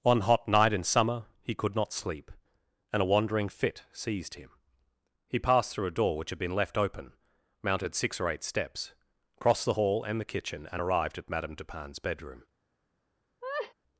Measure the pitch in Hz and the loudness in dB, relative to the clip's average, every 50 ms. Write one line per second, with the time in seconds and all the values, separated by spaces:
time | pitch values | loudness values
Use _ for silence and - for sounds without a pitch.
0 | _ 120 120 117 98 113 117 - - - 101 107 107 113 107 92 87 - - 120 | _ 6 4 6 6 4 4 4 4 4 6 6 8 6 4 0 0 2 4 4
1 | 110 117 120 117 107 - _ _ _ - 107 - - 101 101 110 104 - - - | 4 4 0 -4 -8 -14 _ _ _ -6 -4 -2 -2 0 0 0 -2 0 -4 -6
2 | - 98 82 73 - - - - _ _ _ _ _ _ _ _ _ _ - 107 | -6 -6 -6 -6 -10 -18 -20 -20 _ _ _ _ _ _ _ _ _ _ 0 0
3 | 95 92 98 107 110 101 107 107 101 98 - - - 113 - - - _ _ - | 4 4 4 4 4 2 0 0 0 -2 -2 -2 -2 -2 -2 -4 -20 _ _ -8
4 | - 120 107 95 82 - - - 69 - - _ _ _ _ _ _ _ _ _ | -6 -4 -4 -4 -6 -8 -12 -16 -16 -20 -20 _ _ _ _ _ _ _ _ _
5 | _ _ _ _ _ _ - 120 - 127 127 123 - - - - 101 90 80 - | _ _ _ _ _ _ -4 -2 2 4 4 4 4 0 -4 -4 -4 -2 0 0
6 | 110 95 80 76 80 - - 80 92 87 90 101 98 - - 107 104 95 - - | 0 2 0 -2 -4 -6 -6 -4 -4 -2 0 -2 -2 0 0 0 0 0 -2 -10
7 | 69 62 - _ _ _ _ _ _ _ _ _ - 101 95 95 98 85 - - | -14 -14 -20 _ _ _ _ _ _ _ _ _ -2 -2 0 0 -2 -4 -4 -4
8 | - 120 - - 95 85 80 76 - - - 107 85 67 _ - - - - _ | -4 -4 -2 -2 -2 -2 -2 -4 -8 -4 -4 -4 -4 -4 _ -12 -12 -12 -14 _
9 | _ _ _ _ _ _ _ _ - 120 117 - - 127 - 110 107 98 101 113 | _ _ _ _ _ _ _ _ 4 4 4 4 2 -2 0 2 2 2 2 0
10 | - 107 110 113 104 - - 95 - - - 78 73 - - 87 87 90 92 87 | -2 -4 -4 -4 -4 -4 -6 -6 -6 -6 -10 -10 -12 -8 -6 -4 0 2 2 2
11 | 80 76 - - - - 87 82 78 78 78 - - - - 82 73 71 69 - | 0 -2 -6 -10 -8 -6 -6 -4 -4 -6 -8 -10 -12 -12 -10 -12 -12 -12 -12 -8
12 | - 85 82 71 78 71 64 58 - _ _ _ _ _ _ _ _ _ _ _ | -6 -6 -6 -6 -8 -14 -14 -16 -20 _ _ _ _ _ _ _ _ _ _ _
13 | _ _ _ _ _ _ _ _ 494 523 571 587 415 - _ _ _ _ _ | _ _ _ _ _ _ _ _ -10 -6 -6 -6 -6 -8 _ _ _ _ _